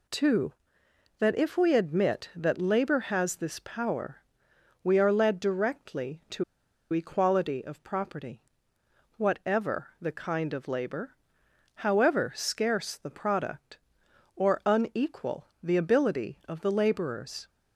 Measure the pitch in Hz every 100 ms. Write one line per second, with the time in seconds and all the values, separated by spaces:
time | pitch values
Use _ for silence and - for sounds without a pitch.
0 | _ - 294 214 147 _ _ _ _ _
1 | _ _ 214 226 302 - 349 262 170 165
2 | 185 - - 170 165 - 185 214 269 285
3 | - 196 180 - 160 - - - 233 139
4 | - - _ _ _ _ _ _ 185 190
5 | 202 208 220 185 202 185 220 285 - 147
6 | 127 160 _ - - _ _ _ _ 165
7 | - - 185 190 160 135 - 147 - 190
8 | 196 151 131 120 _ _ _ _ _ _
9 | _ _ 208 - 185 208 185 - - _
10 | 165 - - 160 160 139 135 127 123 143
11 | 254 _ _ _ _ _ _ - 214 196
12 | 269 277 120 - - - 220 214 - -
13 | 147 - 208 196 - 147 _ - _ _
14 | _ _ _ - 196 190 202 214 226 226
15 | 294 - 127 - _ _ 165 180 165 247
16 | 269 147 113 - - 160 202 202 214 214
17 | 160 113 131 - - _ _